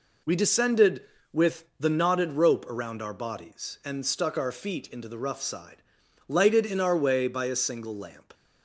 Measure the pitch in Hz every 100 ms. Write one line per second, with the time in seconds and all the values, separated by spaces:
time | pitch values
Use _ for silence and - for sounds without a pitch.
0 | _ _ - 175 208 226 240 226 202 135
1 | - _ _ 151 170 - _ _ 156 156
2 | 175 180 170 143 170 135 - 120 117 110
3 | 107 98 117 104 85 - - - 143 139
4 | 135 - 160 156 131 120 208 165 - 123
5 | 117 113 135 131 - 95 85 - _ _
6 | _ _ - 151 208 220 214 190 185 175
7 | 139 131 127 127 127 123 - 120 113 104
8 | 87 - _ - _ _